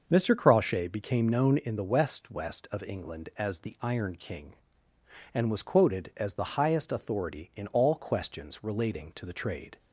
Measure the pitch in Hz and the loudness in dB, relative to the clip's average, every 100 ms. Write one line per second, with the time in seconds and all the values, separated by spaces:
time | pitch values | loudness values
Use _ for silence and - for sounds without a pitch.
0 | _ 175 - 240 147 110 - 101 87 104 | _ 4 4 6 8 8 4 -2 -2 -6
1 | - 123 113 120 135 143 127 107 98 127 | -2 2 2 4 4 2 0 -4 0 2
2 | 147 - - 87 80 - - 104 95 98 | 2 -2 -4 -8 -4 -6 -4 -8 -6 -8
3 | 90 82 82 - 104 95 - - 120 123 | -8 -10 -12 -6 -4 -4 -10 -6 -4 -2
4 | 101 87 - 87 71 - _ _ _ _ | -2 -6 -10 -12 -12 -20 _ _ _ _
5 | _ - - 127 113 107 - 185 180 95 | _ -20 -6 -2 -2 -2 2 4 4 2
6 | 90 - 101 - 90 - 151 160 - 123 | -8 -6 -6 -4 -4 0 0 0 -2 -6
7 | - 104 85 76 - - 101 120 131 156 | -4 -4 -4 -8 -14 -12 -2 2 2 0
8 | - 104 - - 73 - 107 104 113 104 | -2 -4 -4 -10 -14 -10 -6 -2 -2 -4
9 | 78 - 90 - 113 80 - - _ | -12 -12 -12 -6 -6 -6 -10 -20 _